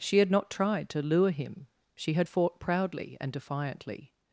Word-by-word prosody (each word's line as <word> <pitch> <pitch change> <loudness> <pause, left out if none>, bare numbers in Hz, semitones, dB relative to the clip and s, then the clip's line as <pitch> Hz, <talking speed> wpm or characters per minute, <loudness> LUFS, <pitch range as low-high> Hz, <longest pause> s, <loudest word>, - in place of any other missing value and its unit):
She 200 - +2
had 200 -2 +7
not 200 0 +3
tried 200 +1 0
to 150 - -2
lure 170 +6 +5
him. 145 -5 -7 0.3
She 160 - -3
had 175 +1 +2
fought 175 +1 0
proudly 180 +1 -2
and 135 -1 -6
defiantly. 140 -1 -7
175 Hz, 180 wpm, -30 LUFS, 145-190 Hz, 0.3 s, had